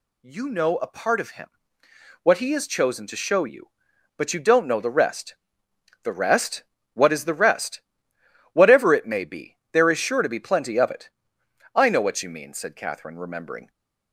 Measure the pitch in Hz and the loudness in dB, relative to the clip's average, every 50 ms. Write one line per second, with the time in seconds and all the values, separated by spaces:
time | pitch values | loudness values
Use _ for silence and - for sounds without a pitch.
0 | _ _ _ _ _ 123 139 196 254 285 233 170 156 160 175 - - - _ - | _ _ _ _ _ -18 -14 -12 -10 -8 -4 -2 0 0 0 -2 -6 -8 _ -8
1 | - 226 233 214 - - - - - _ _ _ _ _ _ _ _ _ _ _ | -2 -2 -2 -2 -4 -10 -14 -20 -20 _ _ _ _ _ _ _ _ _ _ _
2 | - - - _ _ 165 180 180 254 262 302 285 - - - - 143 127 120 - | -20 -20 -20 _ _ 2 4 4 2 -2 -2 -4 -4 -6 -2 0 0 0 0 -6
3 | 107 98 - - - - 202 190 156 113 69 - - _ _ _ _ _ _ _ | -12 -12 -12 -10 -4 -2 0 -2 -2 -4 -8 -16 -20 _ _ _ _ _ _ _
4 | _ _ _ - 151 - - 170 135 214 240 254 185 131 117 107 101 120 123 147 | _ _ _ -8 -6 -6 -6 -2 2 4 4 4 4 0 -2 -2 -2 -2 0 2
5 | 123 64 - - - - - _ _ _ _ _ _ _ _ _ _ _ _ _ | 0 0 -2 -10 -18 -18 -20 _ _ _ _ _ _ _ _ _ _ _ _ _
6 | _ 113 95 87 95 95 151 240 - - - - _ _ _ _ _ _ _ 113 | _ -8 -4 -2 2 2 2 2 0 -6 -10 -14 _ _ _ _ _ _ _ 2
7 | 135 151 151 147 139 165 156 147 202 226 - - - - - - _ _ _ _ | 2 4 4 0 -4 -6 -2 2 2 2 2 0 -6 -12 -12 -18 _ _ _ _
8 | _ _ _ _ _ _ _ _ _ _ _ 156 185 196 247 277 262 180 147 - | _ _ _ _ _ _ _ _ _ _ _ 6 8 8 8 6 6 4 2 2
9 | - 110 110 98 90 78 95 80 57 _ _ _ _ _ - 160 165 165 160 151 | 0 -4 -6 -6 -6 -8 -12 -16 -16 _ _ _ _ _ 2 2 4 4 2 0
10 | - - 262 269 196 123 117 110 - - 196 165 135 123 107 117 127 - - - | -4 -4 -2 -2 -2 -2 -4 -8 -4 -2 -2 -2 -2 -2 0 0 0 0 0 -14
11 | - - _ _ _ _ _ _ _ _ _ _ _ _ _ - 269 240 190 127 | -16 -20 _ _ _ _ _ _ _ _ _ _ _ _ _ 2 2 2 2 0
12 | 104 98 - - - 90 82 80 71 71 71 - - 85 76 - 107 82 73 - | 0 0 -4 -4 -10 -10 -12 -14 -16 -16 -16 -14 -14 -14 -12 -10 -8 -8 -8 -8
13 | - 78 82 85 90 87 87 85 85 71 64 58 - _ _ _ _ _ _ _ | -14 -16 -12 -12 -12 -10 -10 -12 -12 -12 -14 -16 -16 _ _ _ _ _ _ _
14 | _ _ | _ _